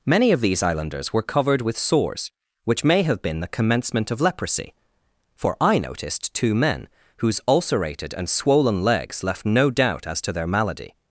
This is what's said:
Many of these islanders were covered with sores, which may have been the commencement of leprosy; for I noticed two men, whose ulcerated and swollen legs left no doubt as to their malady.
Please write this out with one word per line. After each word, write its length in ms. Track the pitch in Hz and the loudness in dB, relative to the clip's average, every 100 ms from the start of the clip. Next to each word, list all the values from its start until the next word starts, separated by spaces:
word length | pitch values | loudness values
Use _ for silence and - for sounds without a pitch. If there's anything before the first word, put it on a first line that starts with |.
Many 260 | - 180 247 | 2 4 4
of 100 | 156 | 4
these 220 | 110 92 | 2 2
islanders 500 | 90 80 78 71 67 | 0 0 -4 -6 -4
were 80 | 110 | -4
covered 400 | - 147 135 135 | 0 0 2 0
with 160 | 113 117 | 0 -4
sores, 540 | - 160 95 - - _ _ _ | 0 2 0 -6 -12 _ _ _
which 200 | - 113 | -2 2
may 200 | 147 180 | 4 2
have 180 | 160 113 | 2 0
been 180 | 85 80 | -2 -4
the 80 | 87 | -6
commencement 640 | - 110 117 - 117 107 | 0 2 2 0 -4 -2
of 100 | 120 | 0
leprosy; 520 | 170 - - - - _ _ _ _ _ _ | 0 0 -4 -4 -6 _ _ _ _ _ _
for 200 | _ 98 - | _ -4 0
I 160 | 180 185 | 2 2
noticed 560 | 67 - 73 - - | -2 -8 -8 -6 -6
two 220 | - 117 | -2 0
men, 320 | 107 151 73 - _ _ _ | 2 0 -2 -10 _ _ _
whose 240 | 113 107 - | -2 0 2
ulcerated 680 | 147 - 117 80 73 78 | 2 2 -2 -2 -6 -10
and 140 | - 87 | -6 -4
swollen 540 | - 143 143 127 98 | -2 4 4 4 2
legs 400 | 101 104 60 - | 2 0 -2 -6
left 220 | 92 92 | -4 -2
no 240 | 107 110 143 | 0 2 2
doubt 380 | 120 127 85 80 | 2 0 0 -6
as 140 | 80 | -6
to 120 | - | -4
their 140 | 85 82 | -4 0
malady. 480 | 101 107 80 58 _ _ | 0 0 -4 -12 _ _